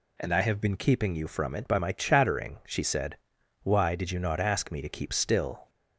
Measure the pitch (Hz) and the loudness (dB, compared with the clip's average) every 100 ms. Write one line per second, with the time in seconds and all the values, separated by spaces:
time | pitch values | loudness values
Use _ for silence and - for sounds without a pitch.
0 | _ - 87 87 101 104 107 95 - 127 | _ -8 0 2 2 0 0 0 2 2
1 | 101 82 78 - 71 71 120 101 87 - | 2 -2 -4 -2 -2 -4 0 0 0 -4
2 | - 143 120 69 55 - - - 76 76 | 2 4 4 0 -4 -14 -8 -4 -2 -2
3 | 71 - _ _ _ _ 95 104 87 87 | -4 -8 _ _ _ _ 2 2 2 0
4 | 90 90 87 78 101 101 - 76 76 - | -4 -2 -2 0 0 -2 -4 -6 -8 -8
5 | 73 - - 107 71 - - _ _ | -4 -4 0 0 0 -6 -16 _ _